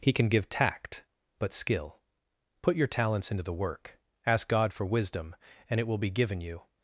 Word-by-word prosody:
He 135 Hz, -, +4 dB
can 120 Hz, -4 st, +3 dB
give 110 Hz, -3 st, +2 dB
tact -, -, -1 dB, 0.4 s
but -, -, -3 dB
skill. -, -, +3 dB, 0.6 s
Put 180 Hz, -, +3 dB
your 150 Hz, -4 st, +2 dB
talents 110 Hz, -5 st, 0 dB
into 100 Hz, -4 st, -3 dB
the 90 Hz, -, -6 dB
work, 90 Hz, -1 st, -7 dB, 0.3 s
ask 115 Hz, -1 st, +4 dB
God 110 Hz, -3 st, +2 dB
for 100 Hz, -, -5 dB
wisdom, 90 Hz, -6 st, -1 dB, 0.3 s
and 115 Hz, -, +1 dB
it 115 Hz, -, -2 dB
will 110 Hz, -1 st, -2 dB
be 100 Hz, -1 st, -2 dB
given 100 Hz, -2 st, 0 dB
you. 85 Hz, 0 st, -10 dB
110 Hz, 195 wpm, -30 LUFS, 95-115 Hz, 0.6 s, He